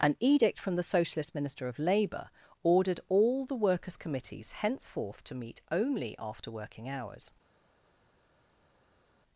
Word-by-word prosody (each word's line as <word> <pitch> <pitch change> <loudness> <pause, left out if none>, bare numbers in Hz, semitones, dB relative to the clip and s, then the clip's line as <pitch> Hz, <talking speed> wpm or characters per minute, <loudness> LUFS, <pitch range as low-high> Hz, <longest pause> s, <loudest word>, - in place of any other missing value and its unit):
An 145 0 +5
edict 250 -3 +5
from 185 -3 -3
the 180 - +1
Socialist 165 -3 +3
Minister 140 -3 -3
of 125 - -7
Labour 195 +7 +1 0.3
ordered 180 +1 +4
all 235 +8 +4
the 275 - -5
Workers' 185 -6 +1
Committees 130 -7 -4
henceforth 210 - -3
to - - -7
meet 115 -2 -8
only 195 - 0
after 110 +1 -8
working 110 +3 -10
hours. 130 -6 -4
170 Hz, 130 wpm, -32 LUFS, 125-205 Hz, 0.3 s, An